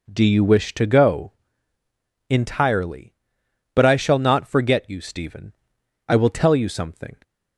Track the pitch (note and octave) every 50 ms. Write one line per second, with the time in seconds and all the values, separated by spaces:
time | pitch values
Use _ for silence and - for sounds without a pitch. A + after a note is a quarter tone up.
0 | _ - G2 G#2+ A2 G#2 G#2 G#2 G#2 G2 G#2+ G2+ - - - - A#2 G#2+ B2 C#3
1 | C#3+ A#2 E2 C#2+ E2+ G2+ _ _ _ _ _ _ _ _ _ _ _ _ _ _
2 | _ _ _ _ _ _ C3 B2 A#2 - - - C#3+ C3+ A2 G2 F2+ E2+ D2 C2
3 | - _ _ _ _ _ _ _ _ _ _ _ _ _ _ B2+ B2 C3 C3+ C#3
4 | - - C#3+ C3+ C3 C3 C3 C#3 - _ - C#3 B2 A#2 C3 A#2 - - G2 F2+
5 | - - - F2+ E2 D2+ - - F#2+ G#2 _ _ _ _ _ _ _ _ _ _
6 | _ - A#2 A2+ A2+ A#2 - - - D#3+ D#3 C3+ A2+ G2 - - F2 E2 F2 _
7 | - - - _ _ _ _ _ _ _ _